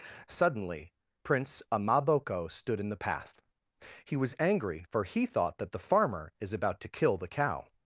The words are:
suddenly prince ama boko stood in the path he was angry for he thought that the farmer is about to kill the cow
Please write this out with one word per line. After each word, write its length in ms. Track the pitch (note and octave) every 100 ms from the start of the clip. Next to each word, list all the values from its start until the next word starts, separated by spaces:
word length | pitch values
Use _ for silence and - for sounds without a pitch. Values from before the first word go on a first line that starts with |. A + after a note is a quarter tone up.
| - - -
suddenly 640 | - F3 A#2 F#2 D#2+ E2+ _ _ _
prince 380 | - C3+ C#3 - -
ama 300 | A2 G#2 C3
boko 460 | C#3+ D3 - F#2 E2
stood 320 | - - G#2+
in 100 | G#2
the 80 | G2+
path 440 | G2+ D2+ - _ _ _ _ _ - -
he 100 | -
was 200 | C#3+ C3 -
angry 460 | D#3+ G#3 G#2 D#2+ F2+
for 120 | A2
he 220 | F#2+ A3+
thought 320 | B2+ - F2 -
that 140 | G2+
the 80 | -
farmer 540 | - G3 F#3 F2 D#2 _
is 140 | G2
about 260 | G#2+ G#2+ F2
to 80 | -
kill 280 | - D3+ F#2+
the 100 | -
cow 400 | - C#3+ D2 - _